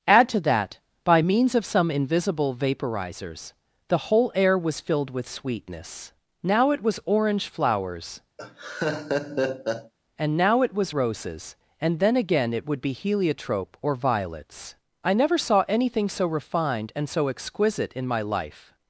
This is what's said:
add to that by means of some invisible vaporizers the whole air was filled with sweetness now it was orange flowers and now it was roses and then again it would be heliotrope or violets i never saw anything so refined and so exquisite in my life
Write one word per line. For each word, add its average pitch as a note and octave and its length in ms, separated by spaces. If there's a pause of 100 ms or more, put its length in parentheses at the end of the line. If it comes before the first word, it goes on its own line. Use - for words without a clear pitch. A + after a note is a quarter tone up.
add A#3 220
to G#3+ 120
that A#2 380 (240)
by E3+ 180
means G#3+ 360
of A3 100
some E3+ 260
invisible D3 640
vaporizers A2 960 (360)
the - 180
whole A3+ 260
air F#3+ 240
was E3 220
filled D3 300
with B2+ 200
sweetness - 840 (280)
now A3+ 300
it C#4+ 140
was A3 200
orange G#3 440
flowers G2 720 (2000)
and D3+ 220
now G#3+ 240
it A3+ 140
was G3 180
roses G#2+ 640 (260)
and E3 200
then A3+ 160
again D#3 360
it A2+ 140
would C#3+ 140
be C#3 100
heliotrope D3 920
or D3 140
violets G2+ 800 (300)
i F#3 80
never D4 260
saw G3+ 300
anything A3 400
so F#3 180
refined D3 680
and D3 120
so D3 200
exquisite D3+ 640
in C3 160
my A#2 120
life G2 540 (140)